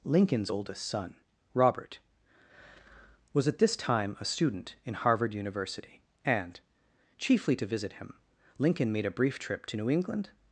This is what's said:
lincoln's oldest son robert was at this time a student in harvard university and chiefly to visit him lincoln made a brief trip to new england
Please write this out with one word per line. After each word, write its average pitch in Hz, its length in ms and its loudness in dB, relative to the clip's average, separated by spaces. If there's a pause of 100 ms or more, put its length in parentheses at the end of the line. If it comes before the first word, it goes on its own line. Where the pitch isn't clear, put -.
lincoln's 143 460 2
oldest 98 400 -6
son 95 280 -6 (380)
robert 127 460 2 (1300)
was 143 160 2
at - 80 -4
this 220 180 4
time 107 460 0
a 104 40 -8
student - 500 -2 (100)
in 120 80 -6
harvard 113 400 2
university 101 680 -8 (220)
and 98 380 -2 (560)
chiefly 196 400 2
to - 80 -4
visit 101 280 -4
him - 200 -16 (440)
lincoln 139 360 2
made 107 120 -2
a 101 60 -2
brief 135 280 0
trip - 260 -6
to - 120 -8
new 110 140 -2
england 185 400 -2 (220)